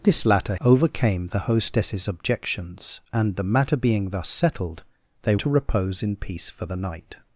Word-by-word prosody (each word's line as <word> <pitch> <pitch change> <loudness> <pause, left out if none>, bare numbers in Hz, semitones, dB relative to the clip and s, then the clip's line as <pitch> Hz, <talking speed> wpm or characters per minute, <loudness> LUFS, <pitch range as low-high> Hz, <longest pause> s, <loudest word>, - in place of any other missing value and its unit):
This 200 - +4
latter 100 -2 +3
overcame 125 - +3
the 100 - -3
hostess's 110 -2 +1
objections, 90 -1 -3
and 110 -4 0
the 100 - -3
matter 130 - +2
being 110 -8 0
thus 100 -3 -1
settled, 90 - +1 0.4
they 105 - +2
to 145 - 0
repose 105 -10 0
in 105 -1 -2
peace 95 -3 -2
for - - -10
the 90 - -7
night. 90 -3 -9
100 Hz, 165 wpm, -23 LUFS, 95-120 Hz, 0.4 s, This